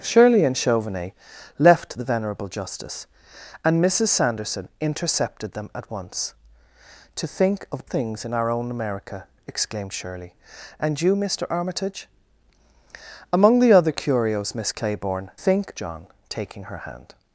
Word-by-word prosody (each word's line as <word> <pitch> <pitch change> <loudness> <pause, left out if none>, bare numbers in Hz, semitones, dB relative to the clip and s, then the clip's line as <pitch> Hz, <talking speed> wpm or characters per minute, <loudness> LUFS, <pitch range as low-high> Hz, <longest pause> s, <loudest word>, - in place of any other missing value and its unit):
Shirley 235 -2 +7
and 130 -1 +1
Chauvenet 105 -7 -1 0.5
left 170 -5 +6
the 125 - -6
venerable 105 -4 -3
Justice, - - -8 0.6
and 165 +1 +4
Missus 190 +4 +3
Sanderson 105 -5 0
intercepted 155 +2 -2
them - - -9
at - - -11
once. - - -5 0.8
"To - - -4
think 195 +1 0
of 145 -3 -8
things 110 -5 -4
in 120 - -7
our 115 -1 0
own 120 +1 -3
America!" 100 -4 -7 0.2
exclaimed 100 -3 -4
Shirley. 90 -1 -8 0.5
"And 155 0 -1
you, 185 +3 +4
Mister 200 -1 -1
Armitage," 185 +3 -4 1.3
"Among 210 +7 +7
the 240 -4 +8
other 170 -4 +7
curios, 110 -8 -1
Miss 110 -3 -2
Claiborne," 95 -3 -4
think 195 0 0
John, 80 -2 -9 0.2
taking - - -8
her - - -11
hand. 60 0 -14
120 Hz, 135 wpm, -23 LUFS, -, 1.3 s, the